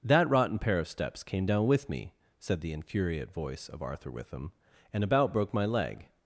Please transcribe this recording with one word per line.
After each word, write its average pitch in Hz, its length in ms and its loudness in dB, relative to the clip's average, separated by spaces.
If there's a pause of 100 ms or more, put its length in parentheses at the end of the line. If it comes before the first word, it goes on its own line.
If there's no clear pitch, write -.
"That 151 260 4
rotten 113 300 2
pair 98 200 2
of 80 80 -2
steps - 360 -6
came 95 220 -2
down 104 220 4
with 139 220 2
me," 65 260 -8 (240)
said 87 220 -2
the 80 120 -4
infuriate 80 580 -2
voice 69 380 -6
of 76 120 -10
Arthur 69 300 -8
Witham, 65 400 -8 (420)
"and 104 100 2
about 123 300 4
broke 104 200 2
my 104 120 2
leg." 87 440 -2 (160)